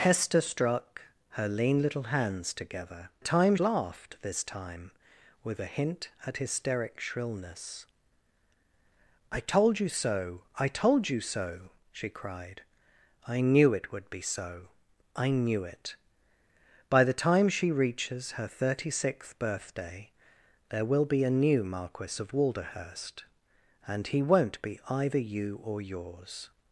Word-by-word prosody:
Hester 180 -2 +6
struck 125 -7 -1 0.3
her 105 - -3
lean 120 +7 +2
little 145 -4 -2
hands 105 -11 -1
together 90 -1 -10
time 180 +6 +5
laughed 215 +2 -1
this - - -2
time 90 -1 -11 0.5
with 110 -2 -6
a 100 - -5
hint 150 - -3 0.2
at 130 - -5
hysteric 130 -3 -2
shrillness. 105 -8 -7 1.4
"I - - -3
told 210 +3 +4
you 195 -4 0
so, 90 - -2
I 135 - +2
told 220 - +4
you 125 -4 0
so!" 95 -4 -6 0.2
she - - -6
cried. 90 -1 -11 0.6
"I 120 +2 -1
knew 135 +1 +8
it - - -6
would 100 0 -9
be 95 - -10
so, 90 -2 -5 0.4
I 125 +1 0
knew 115 -7 +1
it! 85 - -11 0.9
By 130 -1 +9
the 130 - +3
time 180 +8 +5
she 180 -1 +2
reaches 125 -2 -1
her 110 -2 -6
thirty 130 +7 -1
sixth 135 -2 -3
birthday 95 +4 -6 0.6
there 110 0 -1
will 140 +4 +4
be 140 -2 +2
a 130 - +3
new 135 -2 +4
Marquis 90 -1 -7
of 110 -2 -8
Walderhurst, 135 -6 -3 0.6
and 100 0 -4
he 140 0 +1
won't 175 +4 +4
be 105 -1 -7
either 140 +2 0
you 105 -4 -4
or 105 -2 -5
yours." 90 -2 -10
120 Hz, 135 wpm, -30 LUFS, 95-140 Hz, 1.4 s, By